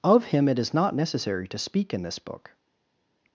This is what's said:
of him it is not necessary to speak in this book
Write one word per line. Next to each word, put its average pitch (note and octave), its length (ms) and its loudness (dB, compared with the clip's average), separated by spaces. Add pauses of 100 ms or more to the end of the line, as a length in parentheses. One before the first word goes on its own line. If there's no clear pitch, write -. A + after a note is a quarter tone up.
of A#3 220 6
him C#3+ 240 2
it B2+ 80 2
is A#2 160 -2
not F3 220 0
necessary A2 560 -2
to G2+ 80 -8
speak - 360 -4
in F#2 100 -4
this E2+ 160 -8
book - 320 -14 (840)